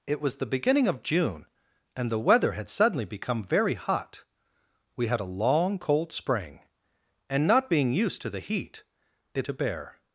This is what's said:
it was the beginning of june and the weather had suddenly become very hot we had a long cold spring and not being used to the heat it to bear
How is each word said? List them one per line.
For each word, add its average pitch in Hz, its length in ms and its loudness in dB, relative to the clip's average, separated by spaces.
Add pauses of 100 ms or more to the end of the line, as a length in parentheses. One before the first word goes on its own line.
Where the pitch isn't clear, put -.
it 143 140 -2
was 143 160 -2
the 131 80 -2
beginning 233 420 2
of 143 160 -4
june 123 420 0 (500)
and 120 140 -2
the 110 100 0
weather 165 340 4
had 123 160 -6
suddenly 196 360 2
become 110 380 -4
very 190 300 0
hot - 500 -4 (720)
we 120 120 -2
had 117 120 0
a 101 60 -4
long 139 540 0
cold 156 340 0
spring 92 480 -4 (680)
and 143 180 2
not 254 240 4
being 135 240 4
used 196 280 0
to 113 80 -4
the 95 100 -6
heat - 440 -6 (500)
it 131 140 -2
to 139 80 -4
bear 98 480 -4 (140)